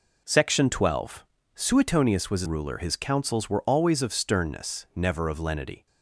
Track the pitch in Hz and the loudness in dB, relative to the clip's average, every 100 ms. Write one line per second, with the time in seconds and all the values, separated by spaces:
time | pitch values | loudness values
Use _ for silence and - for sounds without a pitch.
0 | _ _ - 151 151 - 135 - 95 65 | _ _ 2 2 4 2 2 2 0 0
1 | - - _ _ _ - - 254 269 170 | -6 -14 _ _ _ -8 2 2 4 4
2 | 127 95 - 95 87 78 71 60 85 - | 4 2 0 -2 -2 -4 -4 -4 -4 -6
3 | - 139 139 113 - 101 - 143 170 151 | -2 -2 0 -4 0 -2 2 2 2 2
4 | 127 - - 98 80 50 - - - - | 0 -4 0 0 0 -4 -8 -10 -10 -2
5 | 90 80 82 76 80 78 65 - _ _ | -2 0 -2 -2 -4 -4 -6 -12 _ _